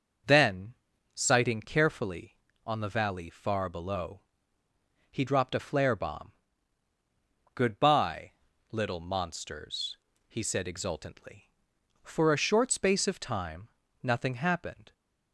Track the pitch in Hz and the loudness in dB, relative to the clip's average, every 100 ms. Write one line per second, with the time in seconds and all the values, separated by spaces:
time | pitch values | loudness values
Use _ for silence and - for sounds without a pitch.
0 | _ _ - 147 123 92 101 - _ _ | _ _ 6 8 8 2 -12 -16 _ _
1 | _ - - 123 123 110 - 156 156 - | _ -6 4 4 4 -2 -2 2 2 2
2 | 107 87 - _ _ _ - 110 107 113 | -6 -6 -12 _ _ _ -6 -4 -2 0
3 | 104 92 85 - 107 98 92 85 87 98 | -2 -2 -10 -8 -2 -2 -2 -6 -4 -4
4 | 82 98 _ _ _ _ _ _ _ _ | -6 -10 _ _ _ _ _ _ _ _
5 | _ - 131 139 127 117 - 139 139 107 | _ -6 0 0 0 -4 -2 0 2 0
6 | 80 76 - _ _ _ _ _ _ _ | -4 -6 -14 _ _ _ _ _ _ _
7 | _ _ _ _ _ - 120 101 147 143 | _ _ _ _ _ -2 -2 4 4 4
8 | 92 78 87 _ _ _ _ 107 101 90 | 2 -4 -14 _ _ _ _ -4 -4 -4
9 | 82 95 85 - - 76 - - - - | -4 -4 -4 -8 -12 -12 -10 -8 -8 -10
10 | _ _ _ - 104 104 92 87 98 80 | _ _ _ -8 -4 -4 -4 -6 -6 -6
11 | - - - 101 _ _ _ _ _ _ | -10 -16 -20 -20 _ _ _ _ _ _
12 | - - 160 147 - 214 254 - 190 190 | -8 2 2 2 4 2 2 0 2 2
13 | - 180 - 107 85 80 110 _ _ _ | 0 -4 -4 -4 -4 -10 -16 _ _ _
14 | 127 120 135 123 170 175 - - - _ | 0 0 0 -2 -2 -2 -4 -12 -20 _
15 | _ _ _ | _ _ _